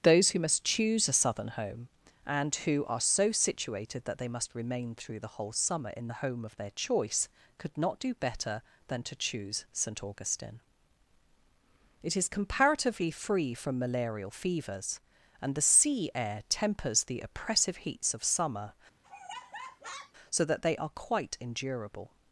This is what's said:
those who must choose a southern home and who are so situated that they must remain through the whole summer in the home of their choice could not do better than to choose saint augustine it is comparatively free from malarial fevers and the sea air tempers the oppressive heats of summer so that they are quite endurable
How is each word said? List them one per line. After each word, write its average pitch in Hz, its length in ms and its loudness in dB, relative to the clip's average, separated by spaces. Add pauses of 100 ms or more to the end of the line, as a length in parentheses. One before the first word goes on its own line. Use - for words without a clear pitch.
those 170 280 10
who 180 80 0
must 160 240 2
choose 220 440 2
a 143 60 2
southern 110 360 2
home 117 380 -8 (380)
and 143 300 0
who 147 300 2
are 117 160 -2
so 208 300 4
situated - 720 -2
that - 120 -4
they 123 100 -6
must 120 280 -4
remain 120 400 -4
through 110 240 -10
the 107 160 -12
whole 107 160 -6
summer 151 400 -2
in 117 180 -6
the 113 120 -6
home 120 260 -4
of 107 120 -12
their 101 140 -6
choice - 560 0 (300)
could - 200 -6
not - 220 0
do 254 160 -2
better 117 480 -4 (240)
than 123 160 -4
to - 140 -10
choose 104 560 -4
saint - 300 -4
augustine 107 580 -6 (1400)
it 170 140 -2
is 185 140 0
comparatively 214 840 2
free 165 440 0
from 131 220 -4
malarial 117 540 -2
fevers 139 720 -4 (400)
and 139 160 -2
the 151 120 4
sea 262 460 6
air 107 340 -2
tempers 202 540 2
the 120 160 -4
oppressive - 600 -2
heats - 360 -2
of 120 80 -10
summer 107 520 0 (1500)
so - 140 2
that 156 180 2
they 165 140 4
are 156 140 -4
quite - 500 -2
endurable 117 720 -6 (200)